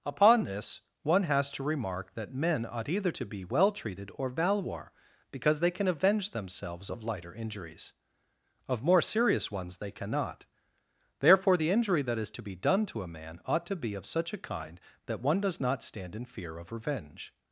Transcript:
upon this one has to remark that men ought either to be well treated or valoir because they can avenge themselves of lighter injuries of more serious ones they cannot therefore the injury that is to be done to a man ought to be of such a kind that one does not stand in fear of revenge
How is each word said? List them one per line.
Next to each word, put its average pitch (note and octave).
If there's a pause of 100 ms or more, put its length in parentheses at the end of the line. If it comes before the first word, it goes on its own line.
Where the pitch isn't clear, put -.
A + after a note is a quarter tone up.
upon G#3
this G2+ (220)
one F3+
has C#3+
to -
remark G#2+
that G#2+
men C#3
ought A#2
either F#3
to -
be G2+
well D3
treated G2+
or C3
valoir D#3+ (420)
because D3+
they E3+
can F#3+
avenge F#3
themselves F#2+
of A2
lighter F2
injuries G#2 (760)
of A#2+
more E3+
serious G#3+
ones F2+
they G#2
cannot G#2+ (760)
therefore F#3
the D#3+
injury G3+
that A#2
is G#2+
to -
be G2
done E3
to A#2
a F2
man E2
ought D#3+
to G3
be A#2
of F#2
such -
a F3+
kind E2 (280)
that G#2+
one D3+
does G3
not C3
stand F#2
in F#2
fear E2
of F2
revenge A2+ (180)